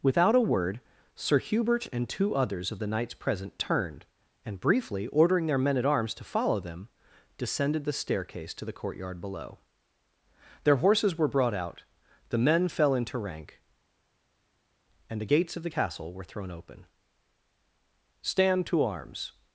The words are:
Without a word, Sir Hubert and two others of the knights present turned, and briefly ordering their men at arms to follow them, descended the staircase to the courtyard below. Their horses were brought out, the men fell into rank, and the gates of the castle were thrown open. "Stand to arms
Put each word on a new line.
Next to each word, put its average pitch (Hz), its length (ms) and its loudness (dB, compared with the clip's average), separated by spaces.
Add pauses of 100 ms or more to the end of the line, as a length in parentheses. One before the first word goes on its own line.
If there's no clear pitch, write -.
Without 175 340 4
a 254 60 6
word, 107 400 0 (340)
Sir - 240 2
Hubert 233 540 0
and 120 160 -2
two 202 240 0
others 98 380 -2
of 101 80 -6
the 107 80 -2
knights 110 260 -2
present 98 460 -4
turned, 95 460 -2 (380)
and 101 160 -8
briefly 135 480 0
ordering 170 380 4
their 143 140 2
men 135 180 2
at 120 80 0
arms 127 300 0
to - 80 -14
follow 208 360 0
them, 87 300 -10 (480)
descended 143 480 -2
the 147 80 -2
staircase 92 640 -6
to - 100 -10
the 107 80 -6
courtyard 92 480 -8
below. 87 380 -8 (1040)
Their 143 140 6
horses 190 400 4
were 160 100 2
brought 123 260 2
out, 87 300 -4 (460)
the 120 80 0
men 160 300 4
fell 147 280 4
into 123 220 -2
rank, 80 440 -8 (1500)
and 110 120 -6
the 107 60 -4
gates 151 320 2
of 165 80 -6
the 165 80 -4
castle 90 460 -4
were 92 120 -10
thrown 95 260 -8
open. 85 340 -14 (1400)
"Stand 185 460 2
to 156 160 2
arms 85 500 -4 (220)